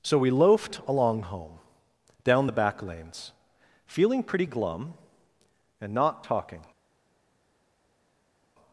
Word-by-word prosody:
So 150 - +2
we 130 -2 +2
loafed 200 +9 +4
along 120 -5 +1
home 85 -5 -14 0.6
down 130 +2 +4
the 130 - -3
back 105 -2 -1
lanes, 85 -4 -13 0.5
feeling 235 +9 +1
pretty 190 -4 -2
glum 125 - -6 0.9
and 105 0 -10
not 150 +5 0
talking. - - -6
125 Hz, 105 wpm, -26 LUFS, 105-160 Hz, 0.9 s, loafed